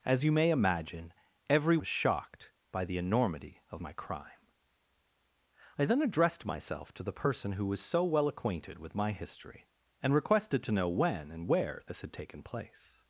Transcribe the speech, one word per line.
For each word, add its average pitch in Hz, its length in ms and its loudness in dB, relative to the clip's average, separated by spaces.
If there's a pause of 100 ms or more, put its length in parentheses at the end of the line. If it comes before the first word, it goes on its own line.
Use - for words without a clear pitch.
As 131 200 2
you 156 80 4
may 156 180 4
imagine, 87 640 0 (340)
every 156 300 4
was - 100 -2
shocked - 640 -2 (180)
by 92 140 -2
the 90 140 -2
enormity 90 640 0 (100)
of 85 100 -8
my 80 140 -8
crime. - 540 -10 (1300)
I 143 80 4
then 240 160 2
addressed 170 440 2
myself 76 500 -6
to - 80 -10
the 95 100 -4
person 123 400 -2
who 98 140 -2
was 98 140 -2
so 170 220 0
well 151 240 2
acquainted 90 520 -4
with 80 160 -12
my 104 180 0
history, - 540 -12 (340)
and 135 140 2
requested 151 480 2
to - 80 -4
know 95 180 2
when 90 420 0
and 82 160 -8
where 123 400 0
this - 140 -8
had 80 100 -10
taken - 320 -12
place. - 540 -12 (140)